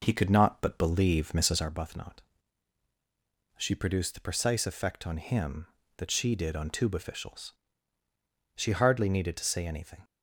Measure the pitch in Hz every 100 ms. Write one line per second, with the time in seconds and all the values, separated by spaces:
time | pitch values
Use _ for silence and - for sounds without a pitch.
0 | - 110 95 104 104 - - - 82 85
1 | 95 80 78 82 - 87 80 82 80 -
2 | - - _ _ _ _ _ _ _ _
3 | _ _ _ _ _ _ - - 92 95
4 | 90 - - - 120 117 98 - 98 -
5 | 90 80 - 120 76 78 85 _ _ -
6 | 87 - 117 104 80 80 76 - 117 90
7 | - - - - - _ _ _ _ _
8 | _ _ _ _ _ - - 95 127 123
9 | 101 95 85 80 - - 85 78 85 -
10 | - _